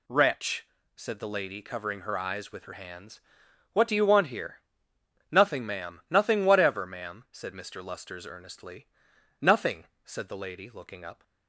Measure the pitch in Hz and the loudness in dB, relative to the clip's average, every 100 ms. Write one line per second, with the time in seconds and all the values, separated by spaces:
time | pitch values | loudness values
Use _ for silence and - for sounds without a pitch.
0 | _ 131 135 - - - _ _ _ - | _ 4 4 4 -6 -8 _ _ _ -12
1 | - 104 107 104 95 98 - 120 104 101 | -8 -6 -4 -4 -6 -10 -8 -6 -6 -6
2 | 92 98 92 101 101 98 - 98 90 87 | -4 -4 -2 -4 -8 -14 -12 -14 -12 -14
3 | 104 - _ _ _ _ _ - 226 208 | -16 -20 _ _ _ _ _ 2 2 4
4 | 202 208 156 113 82 - _ _ _ _ | 6 6 4 -6 -10 -12 _ _ _ _
5 | _ _ _ 175 202 139 110 101 87 87 | _ _ _ 4 4 2 -4 -6 -6 -12
6 | _ 185 214 214 190 196 160 110 90 92 | _ 2 4 2 6 8 6 2 -8 -8
7 | 87 87 _ - 101 92 90 98 92 90 | -10 -12 _ -10 -10 -10 -12 -10 -8 -10
8 | - 90 87 87 90 - 90 92 _ _ | -10 -12 -10 -14 -16 -14 -14 -14 _ _
9 | _ _ _ _ 151 214 151 85 - _ | _ _ _ _ 4 4 2 -6 -16 _
10 | - - 104 101 95 90 98 107 87 92 | -12 -10 -8 -8 -8 -8 -12 -14 -14 -14
11 | 85 - _ _ | -14 -16 _ _